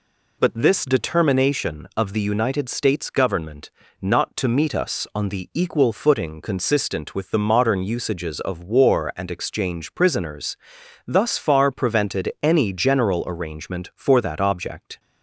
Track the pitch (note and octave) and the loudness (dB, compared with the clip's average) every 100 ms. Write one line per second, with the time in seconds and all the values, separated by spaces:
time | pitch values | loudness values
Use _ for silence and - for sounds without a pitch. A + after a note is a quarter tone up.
0 | _ _ _ _ B2+ A2+ C#3+ F#3+ - C3 | _ _ _ _ 0 4 2 2 0 0
1 | - E3+ D#3 C3 C3+ C#3 - D#2 D2 - | 2 2 4 4 2 0 -4 -6 -6 -4
2 | G2+ G2+ G2+ G#2 A#2+ C#3+ B2+ - C3+ C#3 | -2 -2 0 0 0 -2 -4 0 0 0
3 | - - B2+ G2 D#2 D2 - _ _ _ | -2 0 2 0 -4 -12 -18 _ _ _
4 | F#2+ A#2+ - - B2 B2 D#3 F2+ C2 - | 0 0 0 -2 0 2 0 -2 -4 -6
5 | - G#2+ G#2 F#2+ F2+ D#3 F3 D#3 B2+ - | -6 -4 -2 -4 -6 -4 -2 2 2 2
6 | D3+ B2 D#2+ D#2 - F#2+ - D3 - F2 | 2 2 -2 -8 -4 -2 0 0 0 -4
7 | D2+ G2 - G#2+ G#2 A2+ A#2+ G2 F#2+ A#2+ | -4 -6 -2 -2 2 2 4 0 -2 -4
8 | - F#2 E2+ D2 - E2+ F2 A#2+ B2+ F2+ | -4 -4 -4 -6 -6 -8 0 4 6 4
9 | D2+ - F2+ F2 - - F#2 E2+ D#2+ - | 0 -6 -8 -6 -6 -4 -4 -4 -10 0
10 | F3 C3+ E2 D2 - - - - - - | 0 0 -4 -6 -8 -10 -18 -20 -20 -20
11 | - D3+ A#3 - - C#3 C#3 - B2 G#2+ | 0 0 0 -2 2 4 2 0 0 0
12 | G#2 G2 F#2 - D3+ E3+ G#2 F#2 B2+ C#3 | 0 -2 -4 -2 2 2 2 0 2 2
13 | A2 F2 - E2+ D#2+ D#2 - F2+ F2+ _ | 2 0 -2 -6 -6 -8 -6 -6 -8 _
14 | - C3 F#2 D#2 G2 F#2 - D#2 _ - | 4 4 4 0 0 0 -6 -10 _ -20
15 | _ _ | _ _